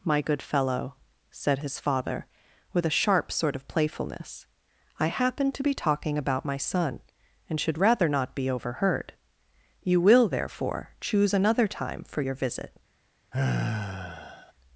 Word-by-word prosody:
'My 150 -4 +2
good 150 -1 -1
fellow,' 135 -1 -1 0.3
said 140 -2 0
his 145 -1 -5
father, 135 -3 -2 0.5
with 175 -2 +1
a - - +3
sharp 195 +4 +3
sort 150 -4 0
of 135 +1 -9
playfulness, 155 -1 -3 0.5
'I 155 - +3
happen 255 - +1
to 275 - -5
be 285 -1 +3
talking 150 - -1
about 135 -2 -1
my 140 -1 -2
son, 165 0 -1 0.5
and 155 - -2
should 160 +1 0
rather 195 -2 +5
not 140 -3 -1
be 130 -1 -1
overheard; 130 - -1 0.7
you 180 -1 +3
will, 230 +6 +8
therefore, - - -4
choose 205 -1 +2
another 215 +4 +4
time - - -6
for 150 - -4
your 135 -1 -1
visit.' 130 -2 -5
155 Hz, 140 wpm, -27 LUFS, 140-195 Hz, 0.7 s, will